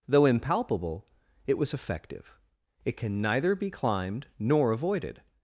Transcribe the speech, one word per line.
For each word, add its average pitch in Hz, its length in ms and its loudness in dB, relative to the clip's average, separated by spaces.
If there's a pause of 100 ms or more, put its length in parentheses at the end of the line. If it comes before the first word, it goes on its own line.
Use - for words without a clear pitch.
Though 143 180 6
impalpable, 117 800 0 (400)
it 139 100 2
was 131 160 0
effective. - 640 -10 (480)
It 117 120 -2
can 101 240 -4
neither 131 340 0
be 196 160 -4
climbed 104 580 -2 (100)
nor 127 340 4
avoided. 143 500 -4 (220)